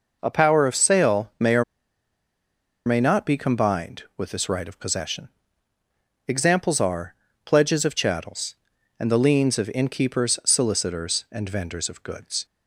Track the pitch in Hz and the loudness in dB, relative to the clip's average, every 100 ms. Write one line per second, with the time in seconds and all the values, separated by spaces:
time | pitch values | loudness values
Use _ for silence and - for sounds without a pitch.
0 | _ _ 120 - 156 156 139 - - 196 | _ _ -6 2 4 6 4 2 2 4
1 | 139 104 107 _ 117 120 120 _ _ _ | 4 2 -2 _ 2 2 0 _ _ _
2 | _ _ _ _ _ _ _ _ 120 120 | _ _ _ _ _ _ _ _ -2 2
3 | 131 202 - 143 135 120 107 92 85 - | 2 0 0 -2 0 0 0 0 -6 -16
4 | - - 92 92 - 92 87 - 95 92 | -18 -10 -8 -6 -4 -4 -6 -10 -6 -6
5 | - - - _ _ _ _ _ _ _ | -6 -10 -14 _ _ _ _ _ _ _
6 | _ _ - 127 170 180 180 160 95 87 | _ _ -6 0 2 2 0 0 0 -2
7 | 85 _ _ _ - 151 147 156 151 - | -8 _ _ _ 2 4 4 2 0 0
8 | 113 82 - - - - _ _ _ _ | -2 -2 -6 -10 -12 -12 _ _ _ _
9 | 113 117 139 143 135 120 104 127 135 - | 0 4 4 4 2 0 -4 -2 -4 -2
10 | 131 - 120 - - - 117 95 95 85 | -2 0 -2 -2 0 0 0 0 -4 -6
11 | 85 - - 117 98 101 85 85 82 87 | -6 -6 -6 -8 -6 -6 -6 -8 -10 -10
12 | - 82 - - - _ | -12 -14 -8 -10 -10 _